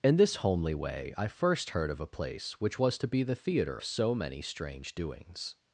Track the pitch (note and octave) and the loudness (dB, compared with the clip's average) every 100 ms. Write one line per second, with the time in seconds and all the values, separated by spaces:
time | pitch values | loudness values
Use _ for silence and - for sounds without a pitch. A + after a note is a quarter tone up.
0 | C3+ E3+ G3+ - G2 F2 D#2+ D2+ C#2 C2+ | 6 8 6 6 2 4 2 0 -4 -4
1 | C2+ - G#2+ - F3 F3 - F2 D#2 C#2 | -6 -4 -6 0 2 2 0 0 0 -2
2 | D2+ - C#2+ - - - G#2+ - B2+ - | -6 -4 -6 -6 -12 -4 -2 2 0 2
3 | B2+ C3 C3 B2+ - E3+ D2+ A#1 - - | -2 0 0 -2 0 0 0 -4 -6 0
4 | A2 A#2+ D2 C#2 - - D2 C2+ C2+ - | 0 0 -4 -6 -10 -8 -8 -8 -10 -6
5 | D#2+ B1+ - F2 - - _ | -6 -6 -14 -12 -14 -14 _